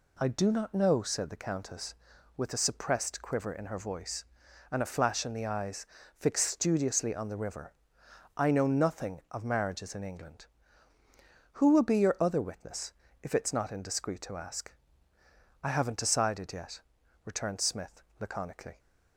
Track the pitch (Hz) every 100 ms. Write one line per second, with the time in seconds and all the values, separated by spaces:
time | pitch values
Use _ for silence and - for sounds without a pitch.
0 | _ - 135 - 196 220 214 196 196 139
1 | 104 - 87 104 - 95 - 90 - -
2 | _ - _ - 123 117 - - - 123
3 | - - - 120 104 87 101 104 104 90
4 | 92 - - _ - - - 131 120 -
5 | 123 - 123 113 110 104 98 - - -
6 | - _ 143 - - - 175 165 135 -
7 | 117 104 110 104 107 78 73 _ _ _
8 | - - - - 147 143 139 135 160 -
9 | 110 90 _ 113 117 117 98 92 98 101
10 | 98 90 82 78 - _ _ _ _ _
11 | _ _ _ _ _ - 285 302 233 220
12 | 196 - 175 170 90 - - - - _
13 | _ _ - - - 127 107 101 95 -
14 | - 90 - 92 85 - - _ _ _
15 | _ _ _ _ _ _ 139 139 120 107
16 | 113 - 110 101 90 92 85 - _ _
17 | _ _ - - 107 95 - 101 87 -
18 | _ _ 110 - 87 - - - _ _
19 | _